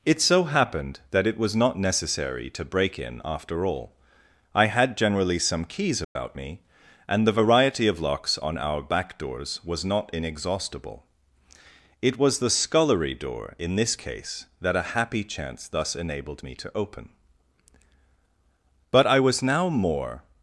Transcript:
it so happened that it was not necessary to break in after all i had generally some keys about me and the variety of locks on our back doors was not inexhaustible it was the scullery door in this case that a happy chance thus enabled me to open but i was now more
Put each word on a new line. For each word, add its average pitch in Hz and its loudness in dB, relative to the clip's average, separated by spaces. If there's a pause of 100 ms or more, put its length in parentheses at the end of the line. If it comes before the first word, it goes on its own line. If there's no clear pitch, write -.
it 156 2
so 180 4
happened 120 -2 (120)
that 95 4
it 113 0
was 107 0
not 117 4
necessary 71 -2
to - -8
break 92 0
in 60 -10
after 82 -4
all 71 -4 (600)
i 104 6
had 117 2
generally 98 2
some 82 -2
keys 170 -4
about - -8
me 69 -10 (480)
and 110 4
the 110 4
variety 117 4
of 90 2
locks 71 -2
on 80 -4
our 73 -2
back 85 -4
doors 69 -8
was 85 -4
not 101 0
inexhaustible 80 -6 (1000)
it 127 0
was 135 4
the 123 2
scullery 101 2
door 60 -8
in 87 -2
this 117 0
case - -12 (160)
that 90 0
a 87 -4
happy 117 -2
chance 67 -10
thus - -4
enabled 73 -8
me 65 -12
to - -14
open - -6 (1800)
but 131 6
i 135 4
was 127 2
now 147 0
more 73 -2 (180)